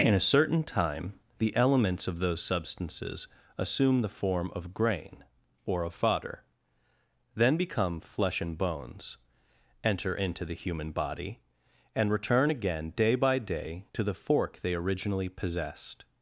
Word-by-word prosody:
In 105 - +6
a - - +5
certain 155 - +5
time, 90 - -2 0.2
the 110 -1 0
elements 120 -8 +4
of 90 -2 -3
those 90 -1 +1
substances 90 -3 -2 0.3
assume 130 -2 +3
the 105 - -1
form 95 -3 -1
of 90 +1 -7
grain, 110 -5 -1 0.4
or 90 -3 -1
of 85 0 -5
fodder, - - -1 0.9
then 120 +7 +5
become 110 - -1
flesh - - -1
and 85 -1 -4
bones, 85 -5 -4 0.7
enter 95 -4 +1
into 90 -3 -2
the 85 +1 -6
human 80 -4 -5
body, - - -4 0.6
and 105 -1 +3
return 120 +7 +4
again 90 - -1
day 110 +4 +4
by 130 0 +3
day 90 -3 -6
to 110 - -1
the 100 -1 -1
fork - - 0
they 90 -1 -1
originally 95 +1 -1
possessed. 90 -3 -5
95 Hz, 145 wpm, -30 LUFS, 85-115 Hz, 0.9 s, In